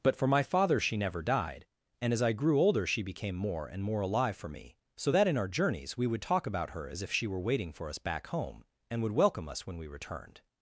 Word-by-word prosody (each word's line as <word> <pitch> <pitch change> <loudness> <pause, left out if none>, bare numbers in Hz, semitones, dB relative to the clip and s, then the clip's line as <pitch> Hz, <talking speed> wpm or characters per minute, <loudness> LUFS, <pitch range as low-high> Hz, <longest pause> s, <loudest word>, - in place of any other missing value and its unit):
But 130 - +5
for 130 - +1
my 140 +1 +5
father 185 +4 +3
she 110 - +1
never 95 -4 -2
died, - - -1 0.3
and 120 0 0
as 120 0 +1
I 115 -2 +4
grew 145 +6 +3
older 205 +2 +5
she 110 - +1
became 95 0 -6
more 90 -6 -3
and 95 +2 -7
more 105 0 -1
alive 110 +3 +1
for - - -10
me, 75 0 -15 0.2
so - - +1
that 195 +7 +6
in 165 -7 +2
our 100 - 0
journeys 75 -6 -1
we 125 0 +1
would 115 -1 -2
talk 180 -1 +1
about 85 -6 -3
her - - -8
as - - -7
if - - -7
she 115 - +2
were 95 -2 -4
waiting 105 - -1
for - - -8
us - - -6
back - - -5
home - - -5 0.3
and 115 -1 -2
would 110 - -1
welcome 105 - +3
us 70 - -7
when 90 -3 -9
we 80 -2 -10
returned. 70 0 -11
110 Hz, 260 wpm, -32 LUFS, 90-130 Hz, 0.3 s, that